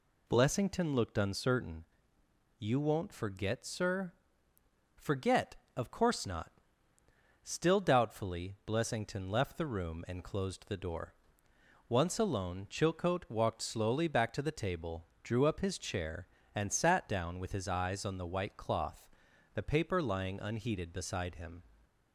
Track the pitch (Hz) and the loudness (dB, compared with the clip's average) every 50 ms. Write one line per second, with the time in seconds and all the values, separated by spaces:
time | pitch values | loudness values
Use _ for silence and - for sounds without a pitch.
0 | _ _ _ _ _ _ - 117 127 151 - - 196 185 - - 180 156 139 123 | _ _ _ _ _ _ 6 6 6 6 4 2 0 0 0 0 0 2 4 2
1 | 110 - _ 110 101 98 95 - - 131 127 123 107 90 82 82 80 _ _ _ | 2 4 _ 2 2 2 0 0 2 2 2 2 0 -4 -10 -10 -12 _ _ _
2 | _ _ _ _ _ _ _ _ _ _ _ _ 107 104 120 139 147 151 151 160 | _ _ _ _ _ _ _ _ _ _ _ _ -2 0 0 2 2 2 0 0
3 | 170 - - - 117 104 95 95 98 95 120 - - - - - 185 180 185 190 | -2 -6 -6 -6 -6 -6 -4 -2 -2 -2 -2 -4 -6 -12 -4 -2 0 0 0 -2
4 | 190 175 - _ _ _ _ _ _ _ _ _ _ _ _ _ _ _ _ - | -4 -8 -10 _ _ _ _ _ _ _ _ _ _ _ _ _ _ _ _ -10
5 | - - 147 131 - 233 254 151 104 - - - _ _ _ 135 120 - - - | -2 -2 -2 2 4 4 4 4 2 0 -10 -20 _ _ _ -6 -6 -6 0 2
6 | 226 240 - - - 98 87 82 78 - _ _ _ _ _ _ _ _ _ _ | 2 2 2 0 -4 -4 -4 -6 -6 -8 _ _ _ _ _ _ _ _ _ _
7 | _ _ _ _ _ _ _ _ _ - - - - 170 185 208 185 160 135 123 | _ _ _ _ _ _ _ _ _ -10 -8 0 4 4 4 4 6 6 6 6
8 | 117 110 - - 107 95 87 87 87 95 101 _ _ - 107 113 113 - 123 110 | 6 4 -2 -6 -6 -4 -4 -4 -6 -8 -10 _ _ 0 0 2 2 0 -2 -4
9 | 104 - - 101 92 92 101 117 139 - - - 165 147 113 95 87 82 80 82 | -6 -6 -6 -6 -4 0 2 2 2 0 -2 -6 -4 -2 -2 -2 -2 -2 -4 -6
10 | 85 - 90 90 - - - 101 95 95 90 - - - 104 87 92 87 82 80 | -8 -6 -8 -8 -8 -4 -4 -2 -2 -2 -4 -8 -8 -8 -8 -6 -4 -6 -4 -6
11 | 85 - _ _ _ _ _ _ _ _ _ _ _ - - - _ _ - 123 | -8 -10 _ _ _ _ _ _ _ _ _ _ _ -20 -20 -20 _ _ 2 2
12 | 160 180 - - 226 202 143 101 92 90 87 92 98 - - - 151 160 165 - | 4 2 2 0 2 2 2 0 0 -2 -6 -8 -10 -10 0 2 2 2 2 2
13 | - 175 180 175 - _ 117 107 113 113 - - - - - 113 107 110 120 147 | 0 0 0 0 -4 _ 0 2 2 2 2 -2 -8 -6 0 2 2 2 2 2
14 | 170 165 139 123 117 113 - - 139 156 - - - 95 87 82 82 82 82 82 | 0 2 4 2 2 2 0 -4 -4 -4 -4 -2 -4 -2 -2 -2 -4 -6 -8 -8
15 | - _ _ _ - - 117 123 139 151 160 - 190 196 175 - - - - 101 | -10 _ _ _ -4 0 4 4 4 4 4 2 -2 -4 -4 -4 -8 -4 -4 -2
16 | 82 78 80 85 90 _ _ _ _ _ _ 104 101 98 - - - 165 185 185 | -4 -4 -6 -8 -12 _ _ _ _ _ _ -2 -2 0 0 2 4 4 4 2
17 | - - 107 92 85 82 87 92 92 - - 98 87 98 90 90 90 92 98 98 | 0 -2 -2 -2 -2 -4 -4 -6 -6 -4 -4 -4 -2 -2 -2 0 0 -2 -2 -4
18 | - 104 98 92 90 85 90 95 98 - _ - - - 110 87 78 78 - - | -4 -6 -4 -4 -6 -2 -2 -2 -2 -2 _ -12 -4 -2 0 0 0 -2 -6 -12
19 | - - - _ _ _ _ _ _ _ _ 110 101 - 143 156 165 - 185 185 | -20 -20 -20 _ _ _ _ _ _ _ _ -6 -2 0 0 0 2 2 0 -2
20 | 160 113 95 95 95 92 95 98 - 104 113 110 - 120 107 90 85 82 85 95 | 0 0 0 0 -2 -4 -4 -6 -6 -6 -6 -4 -2 -2 -2 -2 -4 -6 -6 -8
21 | 87 - - 90 90 90 80 - 85 82 82 87 - - - _ _ _ _ _ | -6 -4 -4 -4 -4 -4 -6 -10 -12 -12 -12 -16 -18 -20 -20 _ _ _ _ _
22 | _ _ | _ _